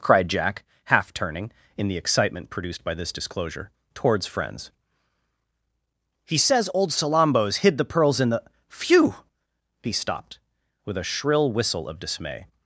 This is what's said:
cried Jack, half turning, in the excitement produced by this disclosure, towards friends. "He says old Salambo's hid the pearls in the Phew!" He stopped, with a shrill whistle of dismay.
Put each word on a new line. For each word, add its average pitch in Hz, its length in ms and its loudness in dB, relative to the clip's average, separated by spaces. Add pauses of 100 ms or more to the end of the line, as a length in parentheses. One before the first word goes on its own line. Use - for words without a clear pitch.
cried 95 260 6
Jack, 90 360 -2 (220)
half - 280 4
turning, 92 380 -8 (260)
in 101 100 -2
the 95 100 -2
excitement 90 520 -2
produced 87 340 -10
by 85 100 -4
this 85 180 -8
disclosure, - 600 -10 (220)
towards 110 340 0
friends. 60 440 -8 (1500)
"He 160 120 -2
says 226 360 2
old 185 180 0
Salambo's 147 680 2
hid 185 200 4
the 147 80 -2
pearls 147 340 2
in 127 100 4
the 117 140 0 (240)
Phew!" 320 480 4 (680)
He 120 100 -4
stopped, - 480 -6 (460)
with 95 120 -6
a 90 60 -4
shrill 147 480 0
whistle 98 380 -4
of 82 100 -12
dismay. 76 480 -10 (180)